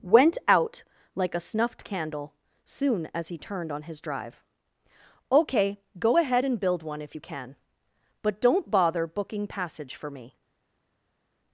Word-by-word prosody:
Went 255 - +7
out 480 +1 +5 0.3
like 180 -2 -1
a - - 0
snuffed 225 +7 +1
candle, 155 -6 -5 0.3
soon 235 - -1
as 170 -1 -3
he 170 - -6
turned 170 -1 -6
on 145 +1 -5
his 160 -1 -8
drive. - - -7 0.9
Okay, 220 -9 +4 0.2
go 225 - +4
ahead 260 -7 +4
and 260 -4 0
build 180 -3 0
one 150 -1 -6
if 150 - -12
you 155 - -10
can. 130 -1 -10 0.7
But 210 -2 -1
don't 295 +11 +4
bother 170 -4 +3
booking 205 +4 -5
passage 165 -9 -6
for 150 - -9
me." 130 -2 -14
185 Hz, 150 wpm, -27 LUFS, 155-230 Hz, 0.9 s, Went